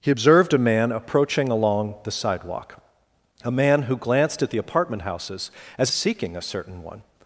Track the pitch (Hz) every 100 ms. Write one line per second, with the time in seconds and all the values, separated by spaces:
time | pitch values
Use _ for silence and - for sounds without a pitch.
0 | - 127 123 170 175 139 120 110 117 113
1 | - 143 143 - 135 110 107 104 104 101
2 | 107 - 110 90 87 90 - - _ _
3 | _ _ _ _ 123 127 143 147 123 127
4 | 117 127 156 - 135 113 - 165 175 110
5 | 90 87 - 95 - - - - 131 -
6 | 202 226 92 87 - 98 87 90 82 90
7 | - _